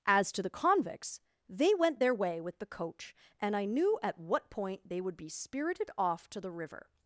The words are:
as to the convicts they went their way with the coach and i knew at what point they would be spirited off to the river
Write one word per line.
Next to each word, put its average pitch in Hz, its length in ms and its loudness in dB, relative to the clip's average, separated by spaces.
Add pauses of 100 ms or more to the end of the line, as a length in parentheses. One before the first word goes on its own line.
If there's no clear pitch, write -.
as 202 260 6
to - 100 -4
the 185 80 -4
convicts - 680 0 (280)
they 294 280 4
went 330 260 2
their 254 160 4
way 180 260 -2
with 175 180 -8
the 208 80 -8
coach - 480 -8 (260)
and 208 160 0
i 202 80 0
knew 320 380 2
at 196 160 -2
what 170 320 -2
point 190 400 -6
they 175 120 -4
would 185 160 -6
be 160 120 -14
spirited 339 680 -4
off 175 340 0
to - 100 -10
the 185 100 -8
river 165 380 -10 (160)